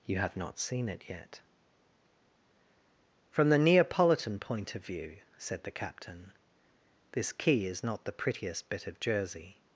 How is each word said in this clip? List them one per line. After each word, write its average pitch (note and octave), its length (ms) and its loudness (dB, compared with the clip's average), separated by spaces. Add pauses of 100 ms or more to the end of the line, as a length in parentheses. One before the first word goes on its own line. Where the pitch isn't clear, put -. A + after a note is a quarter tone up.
"You F#2+ 120 -2
have F#2+ 180 -2
not F2+ 240 -8
seen B2+ 300 -4
it F2 200 -10
yet - 320 -12 (1900)
from D3+ 180 4
the D3 80 8
Neapolitan E3 800 6
point G#2+ 360 -6
of F#2+ 100 -10
view," E2+ 340 -8 (180)
said - 260 -8
the G2+ 80 -10
Captain. F#2 640 -10 (800)
"This - 180 -2
quay C3+ 320 2
is F#2 180 -6
not A2+ 220 -4
the G2+ 80 -4
prettiest - 580 -6
bit - 180 -6
of F2+ 120 -12
Jersey." F#2+ 600 -4 (140)